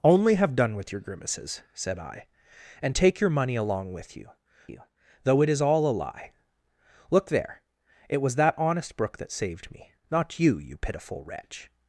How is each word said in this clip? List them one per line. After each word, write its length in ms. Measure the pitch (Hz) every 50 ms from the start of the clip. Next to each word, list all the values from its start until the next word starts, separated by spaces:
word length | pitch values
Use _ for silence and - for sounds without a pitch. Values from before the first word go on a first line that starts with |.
| -
"'Only 320 | 151 175 190 214 226 220
have 200 | 185 202 160 127
done 200 | 127 123 113 107
with 160 | 101 95 -
your 100 | 95 101
grimaces,' 600 | - - 95 82 - - - - - - - - _ _ _
said 260 | - - 92 92 90
I, 280 | 82 65 52 - - _ _ _ _ _ - - - - - -
'and 140 | - 135 131
take 240 | - 180 185 185 -
your 100 | 214 185
money 260 | 151 143 131 127 123
along 380 | 117 107 104 98 95 95 92 90
with 240 | 85 - - -
you 120 | - - - - _ _ _ _ _ _ -
you, 120 | - - - _ _ _ _ _ _ _ _
though 180 | 131 135 139
it 80 | 151 151
is 120 | 151 139
all 260 | 147 143 156 160 151
a 40 | 147
lie: 400 | 120 92 73 64 - - - - _ _ _ _ _ _ _ _ _ _ _ _ _ _ _ _
look 160 | - 190 - -
there, 320 | 156 104 - - - _ _ _ _ _ _ _ _ _ _ _
it 80 | -
was 180 | 143 135 131 123
that 220 | 135 151 160 -
honest 380 | - 160 160 170 170 - - -
brook 220 | - 110 104 -
that 140 | - - -
saved 380 | - - 110 92 82 82 - -
me, 220 | - - - _ _ _ _ _
not 300 | 156 165 160 - - -
you 180 | 165 156 107
you 200 | 76 73 62 71
pitiful 460 | - - - - 80 - - 92 - -
wretch!' 460 | - 87 - - _ - - - _ _ _ _